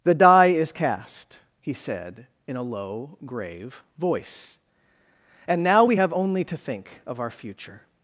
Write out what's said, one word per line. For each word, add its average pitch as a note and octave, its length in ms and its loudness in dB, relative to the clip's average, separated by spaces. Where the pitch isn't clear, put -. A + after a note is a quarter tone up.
"The E3+ 120 4
die F3+ 320 8
is D#3+ 240 0
cast," - 680 -6
he D3 140 -10
said A2 520 -12
in C3 80 -8
a B2+ 80 -8
low, A2+ 600 -10
grave A2 600 -12
voice, - 580 -6
"and F3 160 -2
now G3 240 4
we A#3+ 140 4
have F#3+ 180 2
only F#3 340 -2
to E3 120 -10
think - 500 -12
of B2 140 -10
our A#2 100 -6
future." - 540 -18